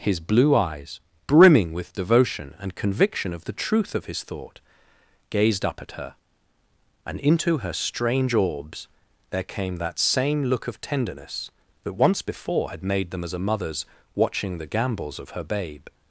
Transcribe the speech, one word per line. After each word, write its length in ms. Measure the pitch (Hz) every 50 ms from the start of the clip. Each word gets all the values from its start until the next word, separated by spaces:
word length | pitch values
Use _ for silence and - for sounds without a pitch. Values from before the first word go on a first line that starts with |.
His 180 | - 107 95 85
blue 360 | 80 85 107 117 135 151 143
eyes, 440 | 117 92 80 78 71 69 - - - _ _ _ _ _
brimming 460 | - 139 156 180 185 160 117 90 80 80
with 200 | 87 87 - _
devotion 600 | - 92 92 117 123 127 - - - 76 69 - -
and 140 | 98 95 -
conviction 640 | - - 101 98 113 190 208 - - - 92 85
of 100 | 85 -
the 80 | - -
truth 400 | - - - 214 220 202 - -
of 120 | 101 -
his 180 | - 85 - -
thought, 360 | - 85 76 67 - _ - _ _ _ _ _ _ _ _ _ _ _ _ _ _
gazed 340 | - 104 107 113 104 - -
up 160 | 87 80 -
at 120 | - -
her. 240 | - - 71 67 - _ _ _ _ _ _ _ _ _ _ _ _ _ _ _ _ _ _
And 140 | 73 82 95
into 400 | - 143 170 160 - 170 165 139
her 120 | 98 87
strange 640 | 87 - - - - - 120 120 123 135 131 127 117
orbs 540 | 110 98 87 76 71 73 80 87 - - _ _ _ _ _ _ _ _ _
there 160 | - 92 90
came 320 | - - - 98 92 90
that 220 | 85 85 85 - -
same 460 | - - - 131 131 143 151 151 139
look 220 | 123 127 - -
of 140 | - 107 -
tenderness 680 | - - 147 139 123 92 71 69 69 - - - - - _ _ _ _ _ _ _
that 180 | 98 95 98
once 220 | 127 165 196 - -
before 480 | - - - - - 180 156 87 -
had 120 | - 82 87
made 280 | 95 98 98 98 87
them 120 | 95 90 87
as 120 | 85 87
a 40 | 87
mother's 460 | 92 101 110 101 95 80 78 - - _ - _ _ _ _
watching 420 | 98 107 - - - - 95 90
the 140 | 82 80 76
gambols 480 | - 107 120 131 113 90 78 73 71 -
of 180 | 69 - -
her 60 | 90 85
babe. 420 | 80 104 104 95 80 76 69 69 - _ _ _ _